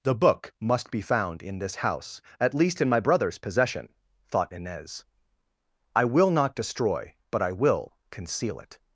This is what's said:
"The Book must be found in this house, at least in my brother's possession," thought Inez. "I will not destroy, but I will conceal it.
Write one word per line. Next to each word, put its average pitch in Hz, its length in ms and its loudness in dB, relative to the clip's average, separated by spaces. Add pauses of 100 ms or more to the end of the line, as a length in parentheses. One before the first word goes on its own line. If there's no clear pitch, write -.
"The 131 120 2
Book 113 440 2
must 120 300 0
be 110 120 -2
found 95 420 -2
in 95 160 -8
this 95 160 -6
house, - 460 -6 (180)
at 127 160 2
least 170 260 2
in 135 80 2
my 120 100 4
brother's 113 380 2
possession," 101 520 -2 (400)
thought 90 220 0
Inez. 87 540 -12 (920)
"I 120 100 6
will 165 260 4
not 143 240 2
destroy, 101 600 -4 (140)
but 104 140 0
I 90 80 0
will 98 420 0 (160)
conceal - 500 -8
it. - 200 -20 (160)